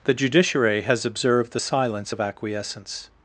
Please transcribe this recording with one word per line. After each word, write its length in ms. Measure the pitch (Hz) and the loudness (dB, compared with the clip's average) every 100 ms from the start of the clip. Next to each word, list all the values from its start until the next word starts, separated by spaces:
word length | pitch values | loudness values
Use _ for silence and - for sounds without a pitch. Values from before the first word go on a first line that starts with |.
The 100 | - | 0
judiciary 640 | 123 135 156 180 147 113 104 | 2 4 4 4 2 2 2
has 240 | 98 120 | 0 0
observed 480 | - 110 131 120 117 | 0 -2 2 2 0
the 60 | 135 | -4
silence 580 | - 139 127 104 104 | -2 0 0 -4 -8
of 80 | 107 | -4
acquiescence. 880 | 101 - 107 104 101 - 98 - - _ | -4 -4 -6 -6 -8 -12 -14 -16 -16 _